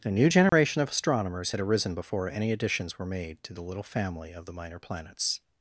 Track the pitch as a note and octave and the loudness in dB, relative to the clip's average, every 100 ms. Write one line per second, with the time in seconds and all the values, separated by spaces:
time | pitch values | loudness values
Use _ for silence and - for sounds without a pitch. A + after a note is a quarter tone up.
0 | A2+ G2 D3+ F3+ F#3+ E3 D3 - C#3+ - | 0 4 6 8 8 6 4 2 -2 -2
1 | - B2 F#2+ F2+ F2+ G2 G2 A2 G2+ F2 | 0 2 0 -4 -4 -2 2 2 0 -4
2 | - G2+ F#2 G#2 A2 A2 A2+ - G2+ - | -4 -4 -2 -2 -2 0 -2 -2 -6 -8
3 | F#2 F#2 E2 D2+ - F2+ F2 F#2+ - A#2 | -6 -6 -6 -10 -14 -12 -8 -8 -6 -4
4 | G2 E2+ D#2+ E2+ E2+ F2 E2+ E2+ - F2 | -4 -6 -12 -14 -12 -12 -12 -14 -10 -10
5 | D#2+ - - - _ _ | -10 -8 -6 -6 _ _